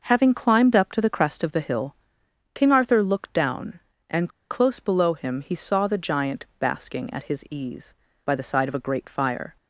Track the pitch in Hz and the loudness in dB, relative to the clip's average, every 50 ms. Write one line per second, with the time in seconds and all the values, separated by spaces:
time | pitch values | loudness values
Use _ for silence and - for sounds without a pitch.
0 | _ - 240 247 269 262 247 - - 240 220 226 254 254 233 202 190 _ - - | _ 2 2 4 4 2 2 2 2 2 4 6 4 6 6 4 2 _ -2 -2
1 | 214 220 - - 156 151 - - - 156 - 160 151 - 127 110 123 143 _ _ | -2 -2 2 2 0 0 0 -4 -6 -2 -2 -4 -2 -2 -2 -2 -2 -6 _ _
2 | _ _ _ _ _ _ _ _ _ _ _ - 277 277 277 262 247 - 247 220 | _ _ _ _ _ _ _ _ _ _ _ 2 4 6 6 4 4 4 2 2
3 | 202 190 196 196 - _ _ 165 147 127 123 - - - - - _ _ _ _ | 4 2 -2 -2 -4 _ _ 0 0 0 -2 -6 -10 -12 -14 -16 _ _ _ _
4 | _ _ - 170 175 165 _ _ _ _ - - 247 262 247 - _ - 190 180 | _ _ -2 -2 -2 -4 _ _ _ _ 0 2 2 0 0 -2 _ -2 0 2
5 | 175 170 165 - - 127 127 135 147 _ 180 - - - 202 190 202 202 214 190 | 2 2 0 -2 -4 -6 -6 -6 -6 _ -8 -8 -4 -2 0 0 0 0 -2 -4
6 | 165 - 156 143 139 139 139 - - _ _ _ 135 127 135 - - - - 131 | -2 -2 -2 -2 -2 -2 -4 -8 -12 _ _ _ -4 -4 -4 -6 -10 -10 -10 -8
7 | 127 - - 139 - - 147 - - - 151 143 135 123 - - - - _ _ | -8 -8 -10 -10 -6 -6 -8 -8 -8 -12 -10 -8 -8 -10 -10 -12 -18 -20 _ _
8 | _ _ _ _ _ - 143 127 135 - - 135 135 135 139 135 - 135 135 127 | _ _ _ _ _ -4 -2 -2 -4 -2 -2 -2 0 0 -4 -6 -4 -4 -4 -4
9 | _ - _ - 135 127 123 - - - _ _ _ | _ -8 _ -4 -2 -2 -2 -6 -10 -14 _ _ _